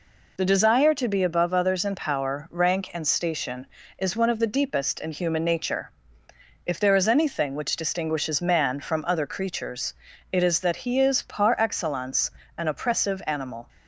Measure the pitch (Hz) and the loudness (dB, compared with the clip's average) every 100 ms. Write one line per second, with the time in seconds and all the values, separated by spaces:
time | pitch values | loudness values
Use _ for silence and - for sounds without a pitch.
0 | _ - _ - 185 196 214 240 302 294 | _ -20 _ -2 2 4 6 6 4 4
1 | 240 196 180 170 170 180 180 185 202 196 | 0 2 2 2 2 2 2 0 -2 -2
2 | 165 139 135 143 151 170 180 190 196 170 | -2 0 0 -4 -6 0 2 2 -2 -6
3 | 156 - 170 156 - 127 131 - - - | -2 -2 -2 -4 -6 -8 -10 -20 -20 -6
4 | 185 214 233 226 220 254 269 139 139 - | -4 2 0 2 0 0 0 0 -2 -4
5 | 165 156 170 160 165 165 - 107 - _ | -6 -2 0 0 0 0 -2 -4 -6 _
6 | - - - _ - _ - 175 208 196 | -20 -20 -20 _ -20 _ -6 2 4 4
7 | 190 262 311 - 143 143 147 - 160 - | 4 4 2 0 -2 -2 -4 -4 -4 -2
8 | 160 156 - 151 175 170 135 139 - 160 | -2 0 -2 -2 2 2 2 -2 -2 -2
9 | 160 170 143 - 190 - 123 123 - - | 0 -2 -2 -4 -6 -4 -8 -8 -8 -10
10 | - - _ 180 175 165 180 170 247 254 | -20 -20 _ 0 2 2 0 -2 -2 2
11 | 269 262 - - 208 240 220 - 165 135 | 2 0 -6 0 2 2 -2 -2 -4 -4
12 | 127 120 - - - - 165 151 247 233 | -4 -4 -4 -8 -18 -4 -4 -2 -2 0
13 | 202 190 156 147 131 117 - _ | -2 -2 -4 -4 -4 -10 -14 _